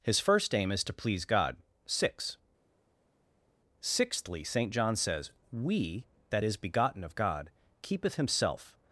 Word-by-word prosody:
His 110 -4 +4
first 205 +1 +5
aim 100 -2 +2
is 100 -1 +2
to - - -5
please 100 -7 -2
God. - - +3 0.3
(Six) - - 0 1.4
Sixthly, 85 -3 0
Saint 115 +6 0
John 115 0 +2
says, 105 - 0 0.2
"We 120 - -2 0.2
that 105 0 +1
is 110 -1 0
begotten 100 -5 0
of - - -11
God - - -1 0.3
keepeth 195 0 -2
himself." 140 -6 0
110 Hz, 135 wpm, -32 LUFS, 100-130 Hz, 1.4 s, first